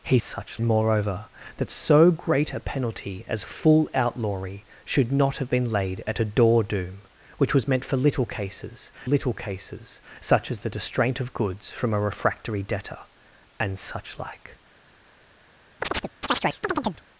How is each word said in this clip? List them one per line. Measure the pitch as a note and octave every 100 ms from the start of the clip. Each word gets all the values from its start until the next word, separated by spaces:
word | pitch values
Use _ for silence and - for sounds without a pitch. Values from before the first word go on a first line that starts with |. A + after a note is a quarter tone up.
He | - B2+
such | - - - -
moreover | A#2 A2 A2 G#2+ G2+ F#2 A2 - - -
that | B2
so | - - D3+ E3+
great | D#3+ - D3+ D3+
a | A#2+
penalty | - C#3 B2 A2 G2+ F#2+ -
as | A2
full | - - D#3+ D#3 D#3
outlawry | C#3 A#2+ B2+ G#2+ G2 F#2+ G2+ _ -
should | - - A#2
not | C#3 C3+ -
have | B2
been | B2+ B2
laid | G#2+ F#2+ F#2+ -
at | A2
a |
door | A2 A2+ A2+ A#2
doom, | G#2+ G2+ F2+ G2 - _ - -
which | C3
was | C#3+ B2
meant | C3
for | - C3
little | C#3+ -
cases | A#2+ - G2 - F#2+ A2+ - -
little | B2+ C#3 C3
cases, | A2+ - F#2 - - - - - -
such | - A#2 -
as | A#2
the | A#2
distraint | G#2 - - B2 B2
of | B2
goods | - G#2 F#2 -
from | - A#2+
a | G#2
refractory | G#2 - G#2+ - - G#2
debtor, | G2+ A2 - - - _ _ _ _ _
and | G2+ F#2+
such | - - - -
like. | - - - - _ _ _ _ _ _ _ _ _ _ _ _ - - - _ - C4 D#3 - G4 D#4 A#3 D3+ _